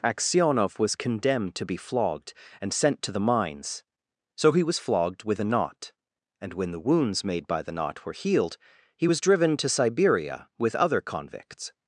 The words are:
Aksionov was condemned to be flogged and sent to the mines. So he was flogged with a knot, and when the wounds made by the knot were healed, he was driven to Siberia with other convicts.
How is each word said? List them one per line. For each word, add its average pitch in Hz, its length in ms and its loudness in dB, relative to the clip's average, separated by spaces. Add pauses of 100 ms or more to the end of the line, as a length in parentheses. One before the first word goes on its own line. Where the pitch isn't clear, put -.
Aksionov 123 760 2
was 107 160 2
condemned 117 600 0
to - 100 -6
be 87 120 -4
flogged 90 560 -2 (260)
and 98 140 -6
sent - 280 2
to - 100 -6
the 98 80 -2
mines. 98 640 -2 (520)
So 156 160 4
he 170 120 2
was 160 160 -2
flogged 92 440 0
with 104 160 -2
a 104 40 -2
knot, 104 480 -2 (480)
and 92 140 -12
when 90 180 -4
the 85 80 -8
wounds 117 440 0
made 90 240 -4
by 80 140 -2
the 82 100 -10
knot 80 340 -6
were 82 80 -8
healed, 143 440 -2 (380)
he 165 120 0
was 165 160 2
driven 165 360 4
to 139 120 -4
Siberia 117 880 0
with 113 180 0
other 147 260 2
convicts. - 720 -10 (140)